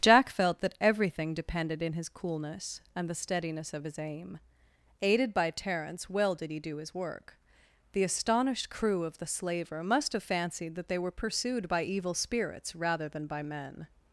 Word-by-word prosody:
Jack 240 +3 +11
felt 180 -3 +2
that 190 - +1
everything 190 -7 +4
depended 165 -1 -2
in 165 -1 -1
his 165 0 -4
coolness 160 -1 -5
and 175 -1 -2
the 175 - -4
steadiness 165 -3 -2
of 150 -1 -6
his 155 -1 -8
aim. 155 +2 -8 0.6
Aided 220 +4 +5
by 170 -5 +3
Terence, 170 -1 -4
well 200 0 +3
did 160 -1 -7
he 155 0 -5
do 155 -1 -7
his 155 +1 -9
work. 180 0 -7 0.6
The 195 - +4
astonished 230 +6 +3
crew 205 -6 +1
of 160 -1 -6
the 175 - -7
slaver 170 -2 -2
must 250 +10 +3
have 225 -5 -1
fancied 175 -2 -2
that 180 -1 -7
they 180 -1 +1
were 180 0 -1
pursued 230 +2 -1
by 175 -2 +2
evil 180 -1 -2
spirits 225 -3 -1
rather 165 -2 0
than 150 0 -7
by 150 0 -5
men. 150 +1 -9
175 Hz, 185 wpm, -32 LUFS, 160-195 Hz, 0.6 s, Jack